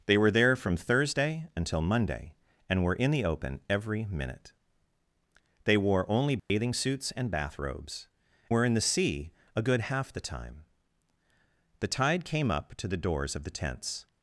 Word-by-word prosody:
They 100 +1 +7
were 105 0 +6
there 120 +3 +7
from 105 -9 -1
Thursday 145 - +1
until 80 -1 -2
Monday, 90 -4 -1 0.4
and 95 -1 +3
were 90 +1 +2
in 130 +3 +2
the 145 -4 +1
open 70 -4 -3
every 110 +2 -1
minute. 70 -11 -8 1.1
They 105 - +7
wore 100 -2 +2
only 135 +6 +3
bathing 115 +2 -1
suits 135 +2 -1
and 125 -2 -4
bathrobes, 75 - -6 0.4
were 115 +1 +4
in 120 -1 +3
the 110 - +3
sea 75 -5 +1 0.2
a 110 - +1
good 125 -1 +2
half 130 +5 -3
the - - -8
time. - - -10 1.2
The - - -1
tide 160 +6 +2
came 155 -6 0
up - - -3
to - - -6
the 95 - -2
doors 80 -5 -2
of - - -8
the - - -8
tents. 60 - -6
105 Hz, 170 wpm, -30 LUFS, 85-130 Hz, 1.2 s, They